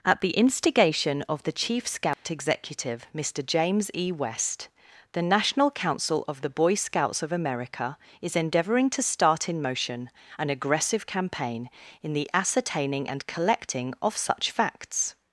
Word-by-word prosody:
At 185 - +4
the 185 -3 +1
instigation 215 - +4
of 155 -2 -3
the 160 - -2
chief 235 +10 -1
scout - - -2
executive, 150 -6 -3
Mister 150 -1 -3
James 175 +8 +1
E. 180 +1 -2
West, 140 -10 -2 0.4
the 170 - -2
National 215 +10 +4
Council 165 - -1
of 145 -2 -7
the 150 - -3
Boy 160 +6 +3
Scouts 195 -5 0
of 160 0 -5
America 130 -5 -4 0.2
is 175 -1 -6
endeavoring 175 +11 +3
to 270 - 0
start 160 -6 +3
in 165 -3 -3
motion 125 -2 -3 0.3
an 155 -2 -1
aggressive 150 - +1
campaign 125 - -4 0.3
in 155 - -6
the 145 -1 -2
ascertaining 150 - +1
and 135 +1 -6
collecting 135 - -1
of - - 0
such - - 0
facts. - - -1
160 Hz, 150 wpm, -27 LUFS, 140-185 Hz, 0.4 s, At